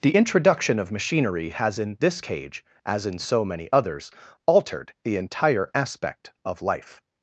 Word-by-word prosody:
The 140 +7 +5
introduction 190 - +5
of 100 +1 -5
machinery 100 - 0
has 110 +3 -2
in 105 -2 -5
this 175 +1 +2
cage, 70 - -8 0.2
as 105 +1 -3
in 95 -3 -4
so 110 +4 0
many 85 -3 -8
others, 70 - +1 0.3
altered - - +3
the 105 -4 -1
entire 90 0 +1
aspect - - -3
of - - -7
life. - - -4
105 Hz, 160 wpm, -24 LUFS, 90-140 Hz, 0.3 s, The